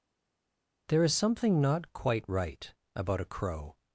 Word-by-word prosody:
There 155 +1 +4
is 165 -3 +5
something 210 0 +3
not 150 +5 +1
quite 110 -2 -1
right 95 -3 -4 0.2
about - - -2
a - - -5
crow. 75 -2 -7
155 Hz, 135 wpm, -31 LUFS, -, 0.2 s, is